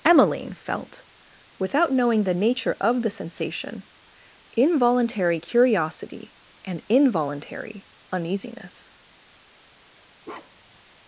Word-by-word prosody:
Emmeline 340 +3 +5
felt, - - -7 0.6
without 275 - +1
knowing 240 -4 +3
the 185 -2 0
nature 225 +8 +1
of 235 +3 +2
the 225 - +1
sensation, 200 -5 -5 0.7
involuntary 240 - +3
curiosity 200 -2 0 0.3
and 180 -4 -7
involuntary 200 - 0 0.2
uneasiness. 195 +7 -5
225 Hz, 75 wpm, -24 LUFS, 180-245 Hz, 0.7 s, Emmeline